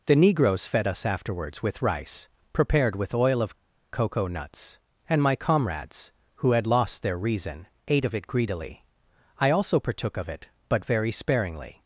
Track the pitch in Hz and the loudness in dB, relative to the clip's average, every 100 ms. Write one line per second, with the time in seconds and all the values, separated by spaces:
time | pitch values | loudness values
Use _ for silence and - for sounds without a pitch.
0 | - 143 185 160 120 95 - 120 101 92 | 6 6 6 6 2 2 0 0 0 -2
1 | 113 95 - 90 76 - 110 - 117 78 | -2 -2 -4 -6 -6 -4 -4 -2 -2 -2
2 | 67 - - _ _ - 143 151 123 98 | -4 -6 -8 _ _ -2 2 2 2 0
3 | 101 120 127 123 107 - _ _ _ - | -2 2 2 2 -2 -6 _ _ _ -2
4 | 113 117 92 87 71 - - - _ _ | -2 0 -2 -4 -8 -8 -10 -12 _ _
5 | - 156 143 131 - 160 110 78 - - | -2 2 2 0 0 0 0 -4 -8 -8
6 | - _ _ _ 131 117 113 120 113 - | -10 _ _ _ 2 2 2 2 2 -2
7 | 104 87 110 107 85 76 85 _ - 147 | -4 -2 -2 -2 -4 -8 -16 _ -2 0
8 | 127 104 - 123 113 87 76 65 _ _ | 0 -4 -2 -2 -2 -4 -8 -14 _ _
9 | _ _ _ - 139 170 202 147 - - | _ _ _ -2 2 2 2 0 0 -4
10 | 107 - 87 76 - _ _ 113 - 117 | -6 -6 -8 -10 -14 _ _ -2 2 0
11 | 110 - - 127 95 78 62 - | 0 -2 0 0 0 -6 -12 -16